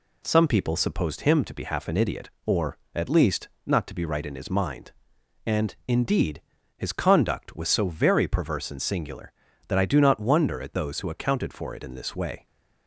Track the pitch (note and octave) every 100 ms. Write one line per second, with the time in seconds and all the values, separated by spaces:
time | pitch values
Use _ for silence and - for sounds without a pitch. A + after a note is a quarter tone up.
0 | _ _ - D#3+ E3 G#2+ E2 E2 G2 -
1 | E2 - C#3+ D#3+ G2+ C#2 C2+ D2 - E2+
2 | A2 A1 - _ - F2+ D2+ - _ -
3 | E2 E3 A2+ - - _ - C3+ - F#2
4 | E2 D2+ C#2+ C2+ - F#2+ E2+ B1 - _
5 | _ _ _ _ - G#2+ G#2+ - - B2
6 | A#2+ G#3 E2+ C#2+ _ _ _ _ F#2 -
7 | F#3 F#3+ G2+ B1+ - - D#2+ - F#2+ D#2+
8 | D3 F#3 F2 - D#2+ D2+ - C#2 - F#2+
9 | D2 C2+ - _ _ _ _ F#2+ F#2+ C#3+
10 | C#3+ A#2+ G#2+ D#3 C3 C2 C#2 F2 D2 C#2+
11 | F2 D#2 - C3+ - - C#2 A1 C2 B1+
12 | - F#2 E2+ A1+ _ _ _ _